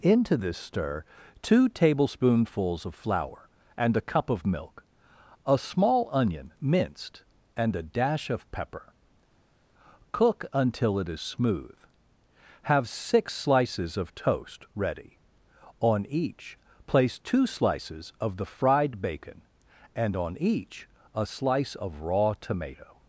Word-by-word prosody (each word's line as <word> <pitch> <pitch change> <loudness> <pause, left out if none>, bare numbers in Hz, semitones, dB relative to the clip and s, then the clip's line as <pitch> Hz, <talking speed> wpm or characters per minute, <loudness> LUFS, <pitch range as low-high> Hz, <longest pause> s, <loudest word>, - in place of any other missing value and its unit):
Into 215 +6 +5
this 90 -6 -3
stir 75 +2 -6 0.4
two 255 +4 +7
tablespoonfuls 120 - +2
of - - -8
flour - - -4 0.3
and 115 -1 +2
a 110 - +2
cup 155 +4 -1
of 100 -6 -2
milk; 90 -6 -4 0.6
a 140 -1 +5
small 235 - +2
onion 95 - 0
minced 145 - -1 0.3
and 115 -3 0
a 85 - -5
dash 130 - -1
of - - -5
pepper. - - -10 1.2
Cook 230 -1 +3
until 120 -6 +1
it 90 -3 -4
is 80 -3 -7
smooth. 115 -7 -2 0.9
Have 140 -5 +4
six 230 - +1
slices 125 - +1
of - - -4
toast - - -3
ready. - - -5 0.6
On 110 -3 +3
each, 155 +8 -5 0.3
place 125 -3 +3
two 255 +1 +2
slices 80 - -2
of 110 -5 -3
the - - -4
fried 135 -4 +2
bacon - - -8 0.5
and 110 -4 -1
on 90 -1 -4
each 215 +7 -2 0.3
a 110 0 -1
slice 135 +3 -1
of 80 -7 -9
raw 100 +6 +2
tomato. 80 -4 -8
120 Hz, 125 wpm, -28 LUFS, 95-145 Hz, 1.2 s, two